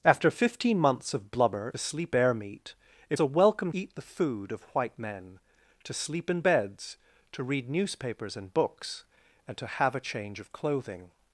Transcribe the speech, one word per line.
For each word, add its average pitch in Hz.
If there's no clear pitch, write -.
After 160
fifteen 233
months 135
of 104
blubber 113
sleep 160
bear 123
meat, 101
it 151
a 165
welcome 180
eat 190
the 147
food 117
of 107
white 127
men, 95
to -
sleep 165
in 175
beds, 123
to -
read 131
newspapers 131
and 98
books, -
and 110
to 123
have 131
a 127
change 104
of 104
clothing. 107